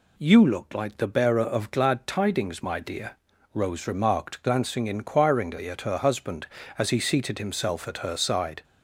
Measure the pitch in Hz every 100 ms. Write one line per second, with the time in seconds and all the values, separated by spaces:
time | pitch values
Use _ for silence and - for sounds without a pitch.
0 | _ _ 151 226 180 95 - 101 107 -
1 | 107 120 120 117 113 117 107 135 131 127
2 | - - 202 180 95 - - 85 - -
3 | - - _ _ _ 107 95 85 - 95
4 | 110 87 - - - 127 120 131 110 101
5 | - 151 156 131 87 87 87 87 110 92
6 | 139 123 - 80 - - - - 110 120
7 | - 147 - 101 104 - 104 87 - -
8 | 92 85 - 98 85 82 _ _